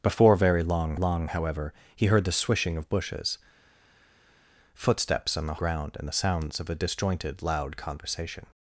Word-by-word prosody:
Before 110 -2 +8
very 90 -2 +4
long 80 -2 -1
long, 85 -3 0
however, 80 -3 -4 0.2
he - - +1
heard 105 -1 +5
the 90 - -1
swishing 85 0 +2
of 80 0 -8
bushes, - - -2 1.4
footsteps - - +1
on 80 - -3
the 75 +3 -6
ground, 80 -4 -3
and 75 - -8
the 75 - -8
sounds 85 -6 0
of 85 - -9
a 85 - -2
disjointed 90 +1 -3
loud 75 -4 -3
conversation. 85 0 -7
85 Hz, 160 wpm, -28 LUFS, 80-90 Hz, 1.4 s, Before